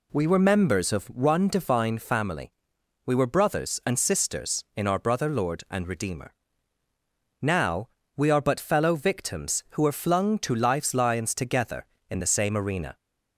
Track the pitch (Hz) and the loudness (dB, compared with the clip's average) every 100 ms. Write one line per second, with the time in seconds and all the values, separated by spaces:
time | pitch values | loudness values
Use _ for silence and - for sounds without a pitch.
0 | _ 143 156 185 190 208 180 95 87 104 | _ 0 2 4 6 4 4 2 2 -2
1 | - 117 139 165 196 190 - 120 113 113 | -4 0 2 2 2 0 0 0 2 -2
2 | - 117 101 76 64 _ _ _ _ _ | -2 -2 -2 -6 -10 _ _ _ _ _
3 | - 127 127 175 208 82 65 - - 123 | -2 0 2 2 2 0 -4 -4 -2 0
4 | - 196 - 69 - - - - 101 95 | 0 0 -2 -4 -6 -6 -6 -4 -2 0
5 | 117 123 151 139 90 82 - 95 87 92 | 0 0 0 -2 -2 -4 -6 -6 -6 -6
6 | 101 80 - _ _ _ _ _ _ _ | -6 -6 -12 _ _ _ _ _ _ _
7 | _ _ _ _ 135 175 107 85 113 _ | _ _ _ _ 0 2 0 -2 -6 _
8 | _ - 151 147 131 135 - 156 160 165 | _ -2 2 2 2 -2 0 2 2 2
9 | 196 - - 87 73 - _ - 151 - | -2 -2 -8 -8 -4 -6 _ 0 0 0
10 | 170 175 202 214 - 113 120 139 - 127 | 0 2 2 -2 -2 0 2 2 0 0
11 | 120 117 113 - 123 131 113 64 - _ | 2 0 -2 -4 -2 -2 -2 -8 -12 _
12 | _ 95 87 - 104 107 101 95 71 - | _ -4 0 0 2 0 0 -4 -6 -12
13 | _ _ _ | _ _ _